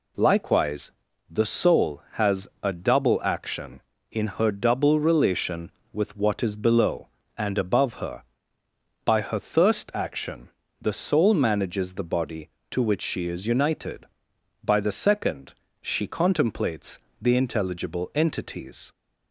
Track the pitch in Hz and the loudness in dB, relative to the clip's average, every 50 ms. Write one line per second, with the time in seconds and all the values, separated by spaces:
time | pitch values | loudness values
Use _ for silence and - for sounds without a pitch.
0 | _ _ _ - 104 127 - 214 - - 113 90 78 73 76 71 - - _ _ | _ _ _ 2 4 4 4 2 2 2 2 2 2 0 -2 -6 -8 -10 _ _
1 | _ _ _ _ _ _ 85 107 110 - - - - 180 170 131 90 78 73 - | _ _ _ _ _ _ -2 0 0 0 0 2 4 4 4 4 2 0 -2 -10
2 | _ _ - - 110 104 101 95 95 - _ _ - 101 92 87 92 120 123 139 | _ _ -2 0 2 2 2 0 -4 -12 _ _ -4 -4 -4 -2 0 2 2 2
3 | 135 131 110 - - 98 87 82 - - - - 73 65 64 64 _ _ _ _ | 2 2 0 2 0 -2 -2 -2 -4 -8 -8 -8 -8 -12 -14 -18 _ _ _ _
4 | _ _ - 113 107 104 - - 113 110 101 101 110 117 123 135 143 147 156 151 | _ _ -4 -4 -4 -2 0 0 0 0 0 0 0 0 2 4 2 2 2 2
5 | 147 160 165 156 131 98 90 - - - 87 85 85 85 _ _ _ _ - 104 | 2 2 2 4 2 2 2 0 -4 -4 -6 -6 -8 -12 _ _ _ _ -4 -4
6 | 104 - - 104 101 104 104 - - 110 104 104 107 117 117 117 110 90 71 69 | -4 -4 -2 0 0 0 0 0 -2 -2 -2 0 2 4 4 4 4 2 0 -4
7 | 69 _ _ _ _ _ _ - 107 101 98 101 92 90 110 123 139 123 - - | -10 _ _ _ _ _ _ -4 -4 -2 0 -2 0 2 2 2 2 2 -2 -8
8 | - 73 62 57 - _ _ _ _ _ _ _ _ _ _ _ _ _ _ _ | -8 -8 -8 -10 -16 _ _ _ _ _ _ _ _ _ _ _ _ _ _ _
9 | _ - 113 110 107 - - 101 - - - 160 175 208 220 - - - - 110 | _ 2 2 2 2 -2 -4 -4 -4 0 2 4 4 4 4 0 -4 -4 -4 -6
10 | 92 - - - - - 82 62 62 - _ _ _ _ _ _ - 107 104 - | -6 -4 -6 -8 -8 -8 -8 -10 -14 -20 _ _ _ _ _ _ -4 -4 -2 -2
11 | - - 147 151 175 214 214 165 131 113 104 101 98 90 87 101 92 90 95 - | -2 2 2 4 4 4 4 4 4 2 2 0 0 -2 -2 -2 -2 -2 -4 -8
12 | 90 82 - 85 82 76 82 80 76 _ _ _ _ _ - 131 120 110 104 98 | -4 -2 -2 -2 -2 -2 -6 -12 -12 _ _ _ _ _ -2 0 2 2 0 0
13 | - - - 95 87 87 87 87 98 110 120 127 143 156 156 - - 90 62 - | -2 -4 -4 -2 -2 -2 -4 -4 -2 0 0 2 2 0 -2 -4 -6 -10 -10 -10
14 | - _ _ _ _ _ _ _ _ _ _ _ - - 104 107 101 104 98 - | -16 _ _ _ _ _ _ _ _ _ _ _ 0 2 2 2 2 0 0 2
15 | - 202 208 - - 101 78 69 67 - _ _ _ _ _ _ - - - - | 2 2 2 2 0 -4 -4 -4 -14 -20 _ _ _ _ _ _ -8 -6 -4 -4
16 | 104 - - - 165 190 185 - 135 113 - - 107 90 82 78 - - - - | -4 -6 -2 0 0 2 4 2 2 0 0 -2 -2 -2 -2 -4 -8 -8 -8 -8
17 | _ _ _ _ 107 120 123 127 131 123 - 113 95 92 90 87 - 85 82 87 | _ _ _ _ 0 2 2 2 0 0 0 -2 0 0 -2 -4 -6 -4 -4 -4
18 | 90 - _ 147 160 165 - - - - - 87 67 65 62 - - - _ _ | -4 -2 _ 0 0 0 0 -4 -8 -6 -10 -10 -10 -10 -8 -8 -8 -10 _ _
19 | _ _ _ _ _ _ | _ _ _ _ _ _